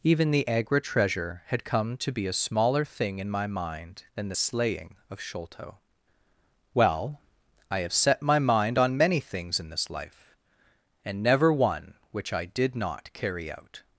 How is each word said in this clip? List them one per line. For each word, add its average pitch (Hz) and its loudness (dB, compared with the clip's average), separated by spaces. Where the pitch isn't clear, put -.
Even 160 4
the 143 2
Agra 117 2
treasure 87 0
had - -4
come 113 -2
to - -4
be 107 -2
a 92 -2
smaller 120 2
thing 101 -4
in 98 -6
my 101 -2
mind 85 -8
than 104 -6
the 92 -6
slaying 101 -2
of 101 -12
Sholto. - -10
"Well, 110 2
I 95 -2
have 87 -4
set - 2
my 147 4
mind 120 4
on 131 4
many 160 2
things 87 -6
in 82 -8
this 78 -6
life, 73 -12
and 98 -6
never 135 6
one 90 0
which 104 -6
I 87 -2
did 127 -2
not 90 -6
carry 87 -6
out. - -16